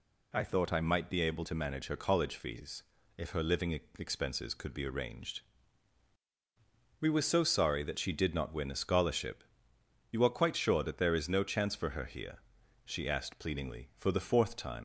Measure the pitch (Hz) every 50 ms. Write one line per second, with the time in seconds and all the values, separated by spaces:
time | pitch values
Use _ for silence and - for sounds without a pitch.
0 | _ _ _ _ _ _ - 117 92 - - 92 90 - 87 82 82 82 87 87
1 | 80 - 92 87 82 80 78 78 82 - 85 80 76 71 69 67 - - 76 -
2 | - - 98 90 76 67 - - - 64 58 58 71 - - - - _ _ _
3 | _ _ _ - 85 - - 85 80 80 87 82 90 85 80 76 - _ - -
4 | 87 - - - 71 67 64 - 57 57 - - - 78 62 73 69 67 65 69
5 | 64 57 57 58 - - - - _ _ _ _ _ _ _ _ _ _ _ _
6 | _ _ _ _ _ _ _ _ _ _ _ _ _ _ _ _ _ _ _ _
7 | 156 156 151 156 143 - - 170 165 - - - 87 78 73 73 73 76 78 -
8 | - 95 85 76 95 87 80 82 69 - 78 76 71 67 69 - - - 92 90
9 | 90 80 76 - - 58 - - - _ _ _ _ _ _ _ _ _ _ _
10 | _ _ - 113 120 120 117 - 170 170 - - - 120 92 78 71 82 78 -
11 | 90 85 82 80 76 82 92 98 98 - - 107 104 104 - - 87 73 - 78
12 | 64 - - 65 50 - - - _ _ _ _ _ _ _ _ _ - - -
13 | 76 67 71 67 - - - _ - 85 76 69 67 64 57 60 64 - _ -
14 | - 101 90 98 - - 123 120 110 98 - - - 76 60 57